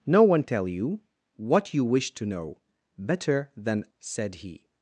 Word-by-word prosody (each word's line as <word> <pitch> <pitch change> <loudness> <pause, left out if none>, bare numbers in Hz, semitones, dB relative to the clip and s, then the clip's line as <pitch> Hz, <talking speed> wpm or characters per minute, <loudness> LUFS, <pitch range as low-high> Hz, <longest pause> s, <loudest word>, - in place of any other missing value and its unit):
"No 195 +10 +8
one 175 -8 +6
tell 95 -7 -2
you 120 - -4 0.4
what 155 - +2
you 135 -3 +3
wish 130 +2 +1
to 110 - -7
know 85 -6 -7 0.4
better 140 - -1
than," 105 0 -2
said 105 -5 -6
he. 90 -4 -16
120 Hz, 160 wpm, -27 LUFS, 100-145 Hz, 0.4 s, No